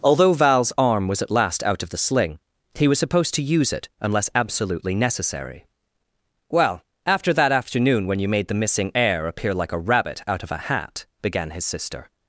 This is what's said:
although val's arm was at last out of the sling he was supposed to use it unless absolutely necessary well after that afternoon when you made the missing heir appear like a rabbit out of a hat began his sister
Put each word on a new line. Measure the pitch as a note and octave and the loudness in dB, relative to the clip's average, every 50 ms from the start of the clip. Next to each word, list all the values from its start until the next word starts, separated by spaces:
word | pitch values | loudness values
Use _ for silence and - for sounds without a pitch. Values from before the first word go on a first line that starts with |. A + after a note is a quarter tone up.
| - | 6
although | C#3 D3 C#3+ F#3 F#3 F3 | 4 6 6 6 6 6
val's | C#3+ D3+ C#3 C3+ B2+ A#2+ - - | 6 4 6 6 4 2 0 0
arm | - C3+ B2 A2 G2+ F#2+ | 2 2 2 2 2 2
was | F#2 G2 F#2+ | 0 0 -2
at | - - | -2 0
last | G#2 A#2 A2 F2+ - - - | 2 2 2 0 -2 -2 -2
out | G#2 G2 - - | -2 -2 -2 -4
of | D#2+ | -8
the | - | -4
sling | - - - C3 B2+ G2+ D#2+ D2+ - _ _ _ _ _ _ _ | -4 -2 0 2 0 0 0 -4 -12 _ _ _ _ _ _ _
he | - D3 | 0 2
was | C#3+ C#3+ - | 2 4 2
supposed | - C3+ - F3 E3 - - | 0 2 2 2 2 2 -2
to | - | -4
use | C#3+ C#3 E3 E3 C#3+ - | -2 2 2 2 2 2
it | E2+ - - - _ _ | -2 -6 -8 -14 _ _
unless | - G#2 G#2 G#2 - - _ | -2 0 0 0 0 0 _
absolutely | B2 A#2+ G#2 - - A2 F#2 F2+ E2 - F#2 F#2 | 0 0 0 -2 -4 -2 -2 -4 -4 -2 -4 -2
necessary | G#2 A#2+ B2 - - F#2 - - C#2+ C2+ B1+ B1+ - _ _ _ _ _ _ _ _ _ _ _ _ _ _ _ _ _ _ | 0 0 -2 -2 -4 -6 -6 -6 -8 -10 -10 -14 -16 _ _ _ _ _ _ _ _ _ _ _ _ _ _ _ _ _ _
well | - E3+ D#3+ A2 F2+ E2+ _ _ _ _ _ | 0 2 2 2 -2 -6 _ _ _ _ _
after | F3+ G3 F#3 - F3+ D#3 | -2 -2 0 0 0 2
that | D#3+ D3 C3+ | 4 4 4
afternoon | C3+ C3 A#2+ - - B2 A#2+ C3+ C3 A2 F#2+ | 2 0 0 -2 0 2 2 4 2 2 0
when | F#2 G2 G2 | -2 -2 -2
you | G2 | 0
made | G2 G#2+ G#2 G2 | 0 0 -2 -2
the | - G2+ | -2 -2
missing | G#2 A2 G#2 - - G2 F#2+ _ | -2 -2 -2 -2 -2 -2 -2 _
heir | B2 A#2+ G#2+ F#2 E2 D#2 | 0 2 2 0 0 -4
appear | E2 - - - G#2+ F#2+ | -6 -6 -4 -4 -2 -2
like | F2+ E2+ - | -2 -2 -4
a | - | -4
rabbit | E2+ E2+ G2+ A#2+ A#2+ - D#2+ - - - | -4 0 2 2 2 0 -2 -10 -8 -6
out | - G2 F#2 - | -4 -4 -4 -4
of | - | -8
a | D#2 | -8
hat | D#2+ - - C#3+ G#2+ - - _ - - _ _ _ | -8 -4 -4 -4 -4 -4 -8 _ -16 -16 _ _ _
began | - G2+ E2+ F#2 E2 D#2 | -6 -4 -2 -2 -6 -6
his | D#2+ F2+ - | -8 -8 -8
sister | - - - - - D#2+ B1 - _ _ _ _ | -8 -8 -8 -8 -10 -12 -14 -14 _ _ _ _